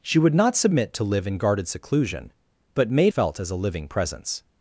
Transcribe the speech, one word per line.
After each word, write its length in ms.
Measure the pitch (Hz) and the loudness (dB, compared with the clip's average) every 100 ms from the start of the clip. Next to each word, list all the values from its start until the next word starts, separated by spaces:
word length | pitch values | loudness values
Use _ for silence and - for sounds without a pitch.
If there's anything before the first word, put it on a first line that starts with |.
She 180 | - 160 | 2 2
would 140 | 160 | 4
not 220 | 156 233 | 4 2
submit 380 | - 214 156 110 | 2 2 2 -2
to 100 | - | -4
live 240 | 104 101 98 | 0 0 -2
in 100 | 95 | 0
guarded 300 | 104 101 90 | 0 0 -4
seclusion, 680 | - - 147 110 78 57 _ _ _ _ | -10 -2 -2 0 -6 -12 _ _ _ _
but 160 | - 117 | -2 0
made 240 | 135 196 | 4 2
felt 320 | 165 85 - | 2 -2 -2
as 100 | 87 | -6
a 60 | 92 | -2
living 320 | 98 85 71 | -2 -4 -6
presence. 560 | 104 85 71 - - _ _ | -2 -2 -4 -10 -12 _ _